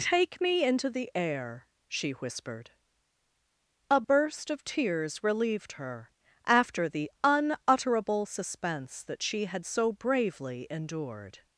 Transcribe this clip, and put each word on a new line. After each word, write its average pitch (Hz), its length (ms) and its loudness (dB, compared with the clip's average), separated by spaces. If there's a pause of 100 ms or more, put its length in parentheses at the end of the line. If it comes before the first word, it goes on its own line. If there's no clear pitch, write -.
"Take - 400 2
me 359 220 2
into 254 260 2
the 247 240 -4
air!" 135 540 -4 (200)
she - 220 -4
whispered. 123 640 -8 (1200)
A 277 100 8
burst 285 500 2
of 294 140 -4
tears 165 640 -2
relieved 214 480 0
her, 123 400 -12 (320)
after 175 420 4
the 151 240 -4 (100)
unutterable 262 1040 2
suspense - 800 -6
that - 180 -8
she 214 260 -2
had 180 180 -6
so 226 260 0
bravely 190 800 -2
endured. 147 680 -8 (180)